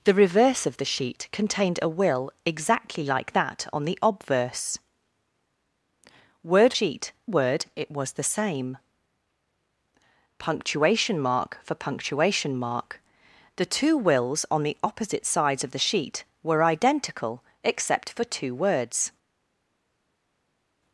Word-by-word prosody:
The 205 -2 +6
reverse 210 +6 +6
of 150 - -3
the 140 - -4
sheet 130 -2 -3
contained 200 -4 0
a 165 - +1
will 160 -7 0
exactly 170 +4 0
like 135 -2 -2
that - - 0
on 150 -1 -3
the 175 +4 -3
obverse. 135 - 0 1.6
Word 195 +9 +6
sheet - - -1 0.2
word 130 - +1
it - - -7
was 140 -3 -5
the 150 - -7
same. 135 -10 -1 1.6
Punctuation 210 +5 +1
mark 125 -2 -1
for - - -4
punctuation 150 -2 0
mark, 120 -1 -6 0.5
the 180 - 0
two 310 +3 +3
wills 145 - +2
on 155 -1 +2
the 150 - -3
opposite 215 -1 -3
sides 140 -3 +2
of - - -10
the - - +1
sheet - - -1 0.2
were 160 0 +3
identical 245 - +1 0.2
except - - 0
for 235 - -4
two 135 - -5
words. 125 - 0
160 Hz, 120 wpm, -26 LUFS, 135-205 Hz, 1.6 s, The